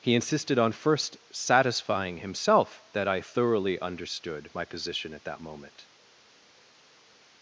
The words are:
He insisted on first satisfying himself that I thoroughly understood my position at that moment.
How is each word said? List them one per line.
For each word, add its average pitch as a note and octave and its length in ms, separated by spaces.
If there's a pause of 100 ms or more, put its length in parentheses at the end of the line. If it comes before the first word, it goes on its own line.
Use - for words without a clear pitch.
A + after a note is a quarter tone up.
He A#2+ 140
insisted C3+ 420
on A2+ 140
first - 440 (160)
satisfying G#2+ 840
himself G#2 680 (100)
that G2 160
I F#2+ 100
thoroughly G2+ 600
understood E2 720
my F2 100
position E2 480
at D2+ 120
that D#2 180
moment. D#2 480 (1500)